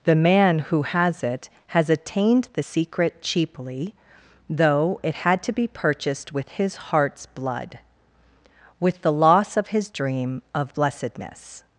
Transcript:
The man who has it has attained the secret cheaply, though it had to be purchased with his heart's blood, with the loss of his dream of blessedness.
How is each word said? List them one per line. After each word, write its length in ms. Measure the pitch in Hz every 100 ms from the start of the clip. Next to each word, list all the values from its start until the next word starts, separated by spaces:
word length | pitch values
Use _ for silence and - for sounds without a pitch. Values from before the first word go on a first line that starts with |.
The 100 | -
man 440 | 160 165 196 196 160
who 240 | 143 160
has 400 | 143 175 175 170
it 260 | 123 127 - _ _
has 220 | 170 156
attained 600 | 156 - 196 208 247 -
the 100 | -
secret 600 | 143 165 165 - 170 -
cheaply, 720 | - 180 156 - 127 131 185 _ _ - _ _ -
though 500 | 151 160 143 165 190
it 120 | 160
had 280 | - 175 185
to 100 | -
be 140 | 240 233
purchased 680 | - 156 143 147 139 -
with 160 | 143 131
his 260 | - 196
heart's 500 | - - 160 139 -
blood, 540 | - - 131 123 127 - _ _ _ _ _ _ _ _ - _
with 220 | 180 -
the 100 | 165
loss 460 | 151 160 180 214 220
of 120 | 202
his 200 | 214 202
dream 520 | - 135 131 127 131 _
of 200 | 147 135
blessedness. 920 | - 143 - 123 - - - - - _